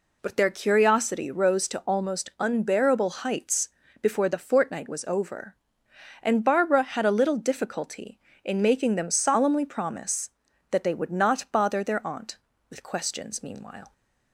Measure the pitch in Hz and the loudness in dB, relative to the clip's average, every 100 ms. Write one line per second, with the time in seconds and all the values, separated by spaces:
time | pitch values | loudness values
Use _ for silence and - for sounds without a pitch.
0 | _ _ - - 196 196 208 208 214 220 | _ _ -6 0 0 0 2 4 6 4
1 | - 170 147 147 190 190 - - - 196 | 0 -6 -6 2 2 2 -2 -6 -2 -2
2 | 190 185 - - 220 233 220 190 269 247 | -2 -6 -10 -4 -2 0 2 2 4 2
3 | 196 - 262 233 - - - _ _ _ | 0 -2 -6 -6 -4 -4 -4 _ _ _
4 | 214 214 190 180 - 262 269 170 135 - | -2 2 0 -2 2 2 2 -4 -10 -10
5 | - 185 190 - - _ _ _ _ - | -4 -4 -4 -10 -14 _ _ _ _ -20
6 | - - - 226 226 311 339 277 262 247 | -20 -6 0 2 4 4 4 4 2 0
7 | 214 208 277 277 254 262 - - 151 - | 2 4 2 2 0 -2 -4 -6 -8 -12
8 | - - _ _ - 196 208 262 254 196 | -16 -18 _ _ -4 2 2 4 2 0
9 | 170 - - 254 285 294 285 - 170 90 | -2 0 2 2 2 0 -2 -4 -6 -6
10 | - - - _ _ _ _ 190 185 156 | -8 -8 -8 _ _ _ _ -2 0 -2
11 | 160 180 202 262 - 220 202 202 196 214 | -4 0 2 0 -2 0 0 0 -2 -4
12 | 170 143 220 - _ _ _ - - 175 | -6 -10 -14 -18 _ _ _ -20 -10 -6
13 | - - - - - - - - - _ | -6 -8 -10 -12 -12 -14 -16 -18 -20 _
14 | _ _ _ | _ _ _